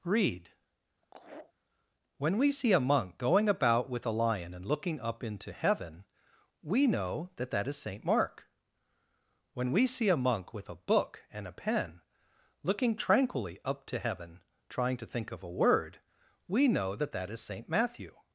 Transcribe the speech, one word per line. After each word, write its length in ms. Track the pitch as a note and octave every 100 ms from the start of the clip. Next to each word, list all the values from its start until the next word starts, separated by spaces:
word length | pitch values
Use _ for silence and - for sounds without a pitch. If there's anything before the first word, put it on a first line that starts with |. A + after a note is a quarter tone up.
Read: 460 | E3+ A3 E3 F2+ - _ _ _ _ _ _ - - C#4+ - _ _ _ _ _ _ _
When 200 | C#3+ G3+
we 160 | C#4+
see 180 | C#4 A#3+
a 80 | F3
monk 400 | B2+ C#3+ F#2+ -
going 300 | B2 F#3 G#3+
about 420 | G3 B2+ A#2 B2
with 160 | A#2+ A#2+
a 60 |
lion 420 | A2 A2+ G#2 E2+
and 100 | F2+
looking 360 | F#2 C#3+ F3+ D#3
up 240 | A#2 A#2
into 260 | A2+ G#2 -
heaven, 540 | - F3 G#3 E2+ D#2+ - _ _ _ _ _
we 240 | D3+ A#3 C#4+
know 440 | A#2+ F#2 G#2+ F3+
that 160 | - B2+
that 160 | G#2 A2+
is 100 | D3
Saint 280 | G#2+ G#2
Mark. 420 | D#3+ A3+ - - - _ _ _ _ _ _ _ _ _ _
When 200 | - B2+
we 120 | D#3+ B3+
see 200 | - G#3+
a 80 | D#3
monk 360 | B2+ G#2 F2
with 160 | G#2+ -
a 80 | E2+
book 480 | - A#2 - - -
and 160 | G#2+ G2
a 40 |
pen, 500 | - G#3+ A#3 G2 E2+ _ _ _ _ _ _
looking 320 | C#3+ G#3 A#3+
tranquilly 640 | G3+ - A3 C4 C3+ F#2+ F2
up 200 | C3+ C#3+ -
to 120 | A#2+
heaven, 440 | A#2 F2+ F2 F2 _ _ _
trying 280 | - B2 B2+
to 80 | A2
think 260 | A#2+ A2
of 100 | -
a 80 | F2
word, 480 | F#2 G#3+ D3 D#2+ - _ _ _ _ -
we 220 | G#3 C#4+
know 260 | D3 F#2+
that 160 | G#2 C#3+
that 200 | F#2+ F#2
is 100 | A2
Saint 280 | - G2+ A#2+
Matthew. 460 | E3 A#3+ - F#2 - _